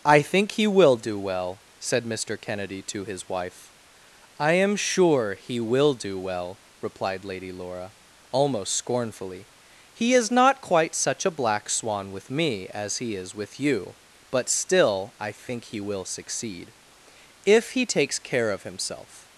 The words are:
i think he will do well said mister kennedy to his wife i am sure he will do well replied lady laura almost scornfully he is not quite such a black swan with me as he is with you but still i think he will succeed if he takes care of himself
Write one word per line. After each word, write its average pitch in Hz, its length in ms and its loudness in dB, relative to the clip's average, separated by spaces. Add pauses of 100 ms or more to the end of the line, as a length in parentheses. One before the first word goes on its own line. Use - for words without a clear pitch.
i 147 180 8
think 196 300 2
he 214 120 2
will 185 320 8
do 110 220 -4
well 92 440 -4 (140)
said 117 300 -2
mister 110 280 -4
kennedy 98 480 -6
to 101 200 -8
his 95 260 -10
wife 90 460 -8 (640)
i 151 140 2
am 196 220 2
sure 143 600 2
he 123 240 -6
will 131 340 4
do 98 260 -6
well 92 440 -6 (180)
replied 95 420 -6
lady 92 280 -10
laura 90 420 -12 (380)
almost 127 420 0
scornfully 104 760 -6 (420)
he 240 220 2
is 233 160 2
not 254 320 4
quite 165 340 2
such - 300 -2
a 190 60 2
black 113 380 0
swan 101 440 -4
with 98 160 -12
me 131 400 -2
as 104 300 -6
he 120 180 -4
is 92 180 -10
with 104 240 -10
you 131 380 -2 (340)
but 127 160 0
still 120 720 2
i 107 140 -6
think 120 320 -8
he 104 160 -8
will 101 240 -4
succeed 92 680 -10 (720)
if 220 280 6
he 254 120 0
takes 147 340 0
care 117 320 0
of 95 120 -6
himself - 640 -10 (120)